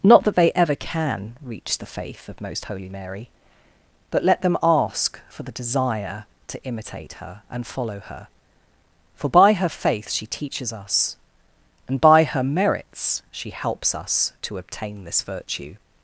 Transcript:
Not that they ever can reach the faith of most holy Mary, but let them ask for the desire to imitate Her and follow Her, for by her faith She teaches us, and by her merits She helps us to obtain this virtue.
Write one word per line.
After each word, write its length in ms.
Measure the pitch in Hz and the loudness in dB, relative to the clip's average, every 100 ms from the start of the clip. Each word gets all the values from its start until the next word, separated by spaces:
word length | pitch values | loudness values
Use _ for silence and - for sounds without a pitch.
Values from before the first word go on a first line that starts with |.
Not 200 | 196 226 | 10 8
that 120 | 220 | 8
they 160 | - 170 | 4 4
ever 200 | 185 165 | 4 2
can 580 | 143 - 165 156 101 104 123 | 0 -4 -2 -2 -2 -6 -10
reach 320 | 135 110 - - | -12 -10 -6 -6
the 80 | |
faith 420 | 107 - 90 - - | -6 -8 -10 -10 -14
of 140 | 95 | -10
most 240 | 101 - | -8 -8
holy 240 | - 98 95 | -8 -10 -8
Mary, 400 | 95 92 98 123 _ _ _ _ _ _ _ _ | -10 -10 -10 -12 _ _ _ _ _ _ _ _
but 160 | 160 | 0
let 160 | 185 - | 2 2
them 160 | 185 175 | 2 2
ask 580 | 165 156 104 - - - - | 4 4 2 0 -4 -4 -18
for 140 | - | -12
the 100 | 123 | -10
desire 720 | 120 120 131 131 110 95 101 - _ - | -8 -2 0 0 -2 -6 -10 -14 _ -14
to 160 | - | -10
imitate 520 | 131 113 - 90 - - | -6 -6 -8 -10 -14 -14
Her 220 | 85 98 _ | -12 -14 _
and 160 | 120 120 | -8 -6
follow 340 | - 117 101 - | -4 -4 -6 -10
Her, 200 | 67 110 _ _ _ _ _ _ _ _ _ | -14 -14 _ _ _ _ _ _ _ _ _
for 100 | 143 | 4
by 240 | 175 202 | 8 8
her 160 | 190 175 | 6 0
faith 420 | - 170 110 - | 0 0 0 -4
She 160 | - 107 | -8 -6
teaches 460 | - 143 - 120 | -8 -8 -8 -8
us, 460 | 110 98 - - - _ _ _ _ _ _ - | -10 -2 -2 -2 -6 _ _ _ _ _ _ -4
and 120 | 131 | 4
by 240 | 156 156 | 8 8
her 200 | 160 143 | 6 0
merits 760 | 131 147 196 95 - - - - _ | 0 2 2 0 -6 -6 -4 -4 _
She 200 | - 110 | -12 -12
helps 440 | - - - - | -6 -4 -2 -4
us 380 | 80 - - - _ | -4 -4 -2 -2 _
to 160 | - 98 | -8 -8
obtain 460 | - - 107 104 | -8 -8 -8 -8
this 180 | 87 - | -4 -4
virtue. 540 | - 95 - - 73 95 _ _ | -2 -8 -6 -8 -10 -14 _ _